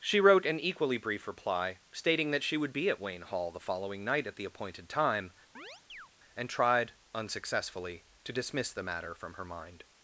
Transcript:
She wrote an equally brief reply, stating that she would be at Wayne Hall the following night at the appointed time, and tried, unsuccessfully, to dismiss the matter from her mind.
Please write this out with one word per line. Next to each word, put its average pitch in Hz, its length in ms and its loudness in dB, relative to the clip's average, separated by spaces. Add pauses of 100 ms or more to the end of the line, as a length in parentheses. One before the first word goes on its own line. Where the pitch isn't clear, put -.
She - 160 4
wrote 196 280 10
an 160 120 0
equally 151 380 0
brief 107 300 -4
reply, 95 500 -2 (140)
stating 156 400 0
that 143 100 0
she - 160 -2
would 147 160 -2
be 147 160 0
at - 100 -2
Wayne 92 220 -6
Hall 87 300 -4
the 87 80 -10
following 98 440 -4
night 131 220 0
at 104 100 -8
the 101 100 -8
appointed 92 440 -10
time, 107 420 0 (1040)
and 120 160 -6
tried, 120 400 4 (240)
unsuccessfully, 98 880 -4 (200)
to 123 80 -8
dismiss 127 380 -2
the 98 120 -6
matter 85 320 -6
from 87 220 -12
her 95 100 -8
mind. 87 400 -12 (180)